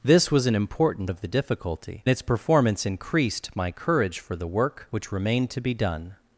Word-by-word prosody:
This 160 +6 +7
was 140 -3 +4
an 115 - +4
important 105 -1 0
of 90 0 -7
the - - -6
difficulty, 110 - -4
its 130 - +3
performance 120 - +3
increased 110 - -1
my 90 -1 -3
courage 95 - 0
for 90 - -8
the 85 0 -7
work 110 - -2
which 110 -2 -6
remained 110 +5 0
to 130 - -5
be 125 0 -1
done. 90 -5 -3
110 Hz, 190 wpm, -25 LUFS, 95-130 Hz, -, This